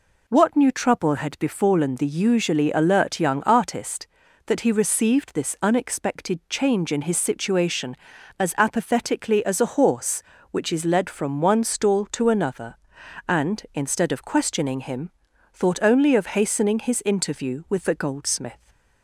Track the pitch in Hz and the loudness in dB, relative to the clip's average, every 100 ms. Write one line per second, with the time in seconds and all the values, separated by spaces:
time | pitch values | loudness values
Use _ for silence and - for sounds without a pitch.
0 | _ _ _ 254 330 294 277 - - 160 | _ _ _ 4 4 4 4 2 0 2
1 | 160 143 151 - 156 - 202 185 143 127 | 2 0 -4 -4 -6 0 2 2 0 -2
2 | 143 156 214 240 - 151 147 - 160 196 | -2 0 2 2 2 0 2 2 4 2
3 | - - 156 139 - 240 190 - - - | 0 -2 -2 0 2 2 2 -8 -10 -12
4 | - _ _ _ - 220 233 214 202 - | -14 _ _ _ -4 0 2 2 0 2
5 | 220 269 - - - - 202 240 - - | 2 2 0 -6 -6 -2 0 0 -2 -6
6 | 202 - - 175 _ - 277 220 160 147 | -6 -6 -6 -8 _ -2 0 0 0 -2
7 | 156 170 - - - 190 175 - 127 127 | -2 -2 -2 -4 0 0 0 -2 -8 -12
8 | - - - - 185 - 214 233 - 233 | -20 -20 -20 -4 -4 2 0 0 -2 -2
9 | - 240 - 214 - 190 247 - 247 120 | 0 -6 0 0 0 -2 -2 2 2 2
10 | - - _ - _ - - 160 170 175 | -6 -8 _ -20 _ -8 -4 -4 0 0
11 | 185 - 143 143 170 220 226 - 208 196 | -2 -6 -6 0 2 2 0 0 0 0
12 | 208 - 233 220 147 - 117 - _ - | -2 -2 0 2 -2 -6 -14 -16 _ -20
13 | - - - 170 143 214 - - 139 - | -20 -12 -2 0 0 -4 -6 -6 -4 -2
14 | 170 139 - 294 - - 143 131 127 127 | 0 -2 0 -2 0 -2 -2 -4 -6 -8
15 | 170 _ _ _ _ _ 185 175 214 254 | -10 _ _ _ _ _ -2 2 4 6
16 | 294 247 - 202 214 - 208 220 - 240 | 6 4 2 -2 0 2 0 0 -2 -2
17 | 202 196 - 147 135 127 - 190 - 160 | 0 -2 -2 -4 -6 -6 -4 -2 -2 -2
18 | 151 139 - - 127 - _ _ _ _ | -4 -4 -6 -6 -8 -14 _ _ _ _